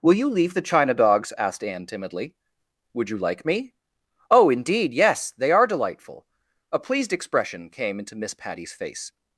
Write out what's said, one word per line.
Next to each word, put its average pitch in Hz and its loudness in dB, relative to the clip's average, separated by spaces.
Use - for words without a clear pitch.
"Will 170 6
you 262 0
leave 180 0
the 185 -2
china 143 2
dogs?" 107 4
asked 101 -4
Anne 92 -8
timidly. 95 -8
"Would 113 -4
you 107 -6
like 170 -2
me?" 208 -2
"Oh, 220 8
indeed, 139 0
yes. 185 0
They 135 0
are 220 4
delightful." 127 -6
A 151 -2
pleased 262 -4
expression 101 -4
came 104 -6
into 104 -14
Miss 107 -8
Patty's 85 -12
face. - -12